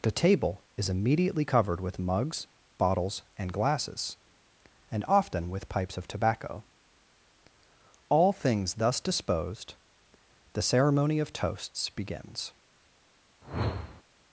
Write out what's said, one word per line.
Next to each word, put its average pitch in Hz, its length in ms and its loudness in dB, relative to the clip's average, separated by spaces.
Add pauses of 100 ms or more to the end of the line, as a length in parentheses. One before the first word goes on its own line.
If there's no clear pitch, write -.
The 110 80 2
table 156 520 2 (140)
is 95 120 -2
immediately 143 560 2
covered 98 380 2
with 92 180 -4
mugs, 95 480 0 (300)
bottles 92 460 0 (140)
and 92 140 -4
glasses; 107 640 -2 (760)
and 107 180 -2
often 92 420 0
with 95 180 -6
pipes 92 300 -4
of 92 80 -8
tobacco. - 580 -2 (1400)
All 170 240 4
things 107 440 0
thus 113 240 0
disposed, 87 720 -4 (800)
the 104 80 -2
ceremony 143 560 4
of 151 160 -2
toasts - 560 -4
begins." - 640 -8 (1800)